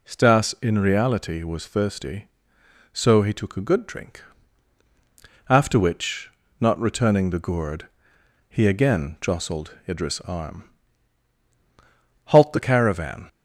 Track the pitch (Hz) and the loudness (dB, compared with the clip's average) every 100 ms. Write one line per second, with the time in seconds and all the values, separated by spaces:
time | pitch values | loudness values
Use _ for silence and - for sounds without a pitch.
0 | - - 123 113 104 - 117 107 98 101 | -18 2 4 4 2 -4 -2 2 2 2
1 | 127 107 - 82 82 82 - 104 101 - | 0 -2 -4 -8 -6 -10 -6 -2 -2 -4
2 | 67 92 - _ _ _ _ _ _ - | -10 -10 -14 _ _ _ _ _ _ -2
3 | 120 110 101 - 104 - 104 196 - - | 4 4 4 -4 -8 -8 0 -2 -2 -16
4 | - - - _ _ _ _ _ _ _ | -16 -20 -20 _ _ _ _ _ _ _
5 | _ _ - _ - 131 - 120 90 85 | _ _ -20 _ 2 2 4 2 2 0
6 | - - - _ _ _ 113 98 110 - | -8 -10 -14 _ _ _ 0 0 -2 0
7 | 117 101 92 87 87 87 78 76 - _ | 0 2 0 -2 -4 -4 -4 -8 -14 _
8 | _ _ _ _ _ - 104 98 139 101 | _ _ _ _ _ 0 0 2 2 2
9 | 73 80 - 85 - 80 78 - - 82 | -2 -6 -4 -4 -4 -8 -8 -14 -10 -6
10 | 76 - - 87 78 - - _ _ _ | -6 -8 -8 -10 -10 -14 -20 _ _ _
11 | _ _ _ _ _ _ _ _ _ _ | _ _ _ _ _ _ _ _ _ _
12 | _ _ - 151 147 - - 123 117 85 | _ _ 6 6 6 -2 0 2 2 0
13 | 76 - - _ | -8 -12 -18 _